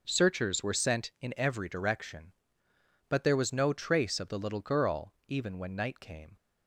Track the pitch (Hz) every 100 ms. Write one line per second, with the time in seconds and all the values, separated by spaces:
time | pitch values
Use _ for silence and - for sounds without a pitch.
0 | - - 180 - 107 92 101 95 131 117
1 | - _ 127 120 135 120 90 90 101 110
2 | - 82 82 _ _ _ _ _ _ _
3 | _ 135 147 139 123 131 143 143 - 165
4 | 113 - 95 104 104 104 - 143 117 76
5 | 90 _ _ 139 113 92 92 95 120 -
6 | - 78 78 98 _ _